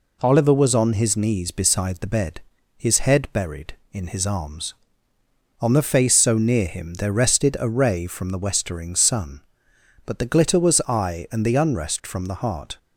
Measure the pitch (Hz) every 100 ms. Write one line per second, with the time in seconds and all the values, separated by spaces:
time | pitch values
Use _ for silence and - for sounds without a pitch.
0 | _ _ 123 143 143 139 139 120 113 104
1 | 113 107 107 101 90 - 95 - 92 90
2 | - 110 82 - - _ _ _ 117 -
3 | - 139 139 110 87 71 - - _ 101
4 | 87 98 98 101 73 76 - - _ _
5 | _ _ _ _ _ _ 117 139 - 135
6 | 127 - - 113 110 120 92 92 82 87
7 | 104 101 123 - 143 135 120 117 131 90
8 | 87 - 92 92 98 - - 85 85 87
9 | - 117 76 69 _ _ _ _ _ _
10 | - - 120 160 160 180 170 - - 117
11 | 92 85 - 110 110 127 160 104 76 -
12 | - 95 92 92 120 80 - - _